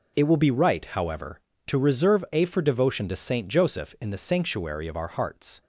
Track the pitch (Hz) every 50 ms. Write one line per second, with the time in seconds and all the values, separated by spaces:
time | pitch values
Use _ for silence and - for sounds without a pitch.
0 | _ _ _ 143 147 151 165 147 156 143 123 123 170 175 104 80 - - - 98
1 | 90 82 78 78 71 71 82 _ _ _ _ _ _ - - 135 131 147 135 120
2 | 160 196 214 196 175 - - 156 180 175 - 190 156 147 127 117 127 135 - -
3 | 110 90 90 - - - 127 120 98 90 107 165 185 - - - 73 - - _
4 | - 104 98 95 - - 180 180 170 - - 107 85 78 76 76 80 82 76 82
5 | 82 85 - - 117 - - _ - - - - _